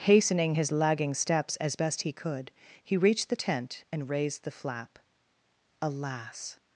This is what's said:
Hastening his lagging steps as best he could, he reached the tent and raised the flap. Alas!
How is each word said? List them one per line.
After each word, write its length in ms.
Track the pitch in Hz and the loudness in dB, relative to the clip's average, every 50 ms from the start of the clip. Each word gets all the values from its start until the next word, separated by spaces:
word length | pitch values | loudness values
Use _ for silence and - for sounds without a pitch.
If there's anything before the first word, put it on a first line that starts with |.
| - | 8
Hastening 500 | 202 202 214 208 - 190 175 165 160 151 | 8 8 8 8 4 2 2 2 2 2
his 180 | 160 156 139 | 2 0 0
lagging 420 | 151 151 156 156 156 151 151 143 139 | 2 2 4 2 2 2 0 -2 -2
steps 440 | - - - 170 156 147 - - | -4 0 2 2 0 0 -2 -6
as 180 | - - 151 - | -4 -4 -4 -2
best 280 | - 160 160 - - | -2 -2 -2 -2 -4
he 100 | - 160 | -6 -6
could, 400 | 143 - - 165 147 131 131 - _ _ - - - - _ | -8 -6 -6 -6 -6 -6 -8 -12 _ _ -20 -20 -20 -20 _
he 120 | - 196 | -2 0
reached 340 | 180 175 202 226 220 - _ | 4 4 4 4 2 -2 _
the 60 | 240 | -4
tent 500 | - - - 160 127 123 127 - - - _ | -2 0 -2 -2 -2 -2 -6 -12 -18 -12 _
and 200 | - 156 139 127 | -6 -6 -4 -2
raised 340 | 143 143 147 147 143 - _ | -2 0 0 -2 -4 -6 _
the 60 | 151 | -12
flap. 480 | - - - 139 123 117 117 - _ - _ _ _ _ _ _ _ _ _ _ _ _ _ _ _ _ | -10 -6 -8 -6 -6 -6 -10 -14 _ -20 _ _ _ _ _ _ _ _ _ _ _ _ _ _ _ _
Alas! 800 | 156 151 139 139 143 139 131 120 113 113 - - - - - _ _ _ _ | -4 -4 -2 -4 -6 -6 -6 -8 -10 -12 -14 -14 -14 -14 -14 _ _ _ _